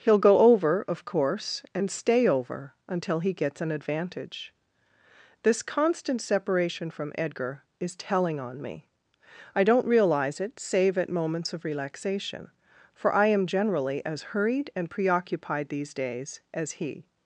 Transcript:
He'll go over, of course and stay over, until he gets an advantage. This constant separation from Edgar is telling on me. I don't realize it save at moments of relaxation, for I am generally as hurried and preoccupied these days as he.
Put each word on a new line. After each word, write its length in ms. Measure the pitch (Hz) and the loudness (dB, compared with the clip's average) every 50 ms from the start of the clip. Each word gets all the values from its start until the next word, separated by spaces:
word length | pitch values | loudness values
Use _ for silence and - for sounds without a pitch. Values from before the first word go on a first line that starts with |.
He'll 180 | - 226 214 202 | 6 6 4 8
go 200 | - 202 202 - | 8 8 8 10
over, 440 | 220 240 240 196 180 151 165 196 - | 10 8 8 8 4 0 0 0 -2
of 180 | - 175 - - | -4 -6 -6 -6
course 560 | - - 165 139 135 180 208 - - - - - - _ | -4 0 0 0 0 -2 -4 -6 -10 -10 -10 -12 -8 _
and 160 | 190 202 190 | -4 -4 -4
stay 360 | - - - - 233 247 247 | -4 -2 0 2 4 4 4
over, 460 | 196 143 131 123 - - 131 139 143 _ _ _ | 4 2 2 0 -4 -10 -12 -12 -16 _ _ _
until 320 | - 190 175 - - 165 165 | -6 -6 -6 -2 -2 -2 -2
he 140 | 165 190 175 | -2 -4 -2
gets 280 | - 156 - - - | -2 -4 -4 -2 -4
an 100 | 175 160 | -4 -4
advantage. 800 | 156 147 - - 147 156 175 180 - 147 135 - - - - - _ _ _ _ _ _ _ _ _ _ _ _ _ - - _ _ _ - | -4 -4 -4 -4 -4 -4 -4 -6 -8 -12 -12 -12 -14 -16 -16 -16 _ _ _ _ _ _ _ _ _ _ _ _ _ -20 -20 _ _ _ 0
This 180 | 220 233 - | 0 0 0
constant 600 | - - - 285 302 330 339 - - - 262 226 | -4 -4 -2 0 2 2 0 -2 -2 -4 -4 -4
separation 680 | - - 208 196 196 - 190 180 175 170 - - 170 165 | -2 -2 -2 -2 0 0 0 0 0 0 -4 -6 -10 -10
from 240 | - - 151 151 - | -8 -8 -10 -8 -6
Edgar 480 | - 165 156 143 - 131 123 139 139 _ _ _ _ | -6 -6 -6 -6 -6 -8 -8 -8 -12 _ _ _ _
is 160 | 180 175 - | -10 -8 -8
telling 440 | - - - 208 185 185 170 156 143 | -12 -6 -2 0 0 0 0 -2 -4
on 200 | 127 123 127 139 | -6 -8 -10 -10
me. 280 | 139 117 78 - _ _ _ _ _ _ _ _ _ - - - - - _ | -10 -10 -10 -12 _ _ _ _ _ _ _ _ _ -20 -20 -20 -20 -4 _
I 100 | 196 196 | 2 4
don't 220 | 202 233 254 - | 6 4 4 4
realize 540 | - 233 233 208 175 151 143 135 139 151 - | 4 4 4 6 4 4 2 0 -2 -4 -6
it 200 | 190 233 _ - | -8 -8 _ -14
save 380 | - - - 190 185 190 180 | -8 0 2 2 4 4 2
at 140 | 185 175 - | 0 -2 -2
moments 420 | 180 175 165 160 160 170 170 - - | -2 -2 -2 -2 -4 -4 -6 -8 -10
of 100 | 165 - | -6 -6
relaxation, 840 | 160 151 143 139 139 - - - 196 196 202 - - - - - - _ _ _ _ _ - - _ _ | -6 -6 -4 -6 -8 -10 -8 -6 -6 -6 -4 -6 -8 -12 -12 -14 -16 _ _ _ _ _ -20 -20 _ _
for 180 | _ - 214 - | _ -2 2 4
I 140 | 196 208 | 4 4
am 180 | 220 214 202 190 | 4 4 2 0
generally 580 | 165 - 190 208 220 185 151 131 135 139 143 - | 0 0 0 0 0 0 -2 -2 -2 -4 -4 -6
as 260 | 156 160 143 - - - | -6 -8 -8 -10 -6 -4
hurried 380 | 208 202 220 254 277 285 - _ | -2 0 0 0 -2 -4 -6 _
and 140 | 185 175 160 | -6 -6 -6
preoccupied 800 | - - 190 185 180 175 175 - 175 165 - - 156 147 147 143 | -4 -2 0 2 2 0 0 -4 -8 -8 -6 -6 -6 -6 -4 -6
these 240 | 147 143 147 143 - | -6 -6 -6 -8 -6
days 480 | - 131 123 123 123 139 - - - _ _ | -6 -6 -6 -6 -8 -10 -12 -14 -18 _ _
as 200 | - 170 160 143 - | -8 -8 -8 -8 -8
he. 320 | - 160 139 - - - _ _ _ _ | -8 -8 -8 -8 -12 -18 _ _ _ _